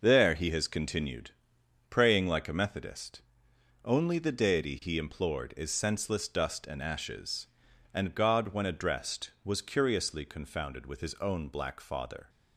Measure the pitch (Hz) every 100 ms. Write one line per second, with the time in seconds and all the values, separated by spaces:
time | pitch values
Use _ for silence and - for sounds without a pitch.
0 | 107 131 95 78 85 80 76 - 78 82
1 | 73 60 - _ _ _ _ _ _ -
2 | 120 104 92 80 - 80 101 - - -
3 | - - _ _ _ _ _ _ 113 131
4 | 170 170 160 123 104 85 73 67 90 80
5 | 78 - 90 71 62 - 78 - 107 104
6 | - 107 - 90 80 - - 71 76 73
7 | - 50 - - - _ _ - _ 92
8 | 98 - 110 113 104 101 98 80 90 65
9 | - - - _ 95 101 - 143 135 104
10 | - 76 73 80 71 82 73 62 62 69
11 | 80 - 101 90 73 71 67 - - 69
12 | 60 - 71 _ _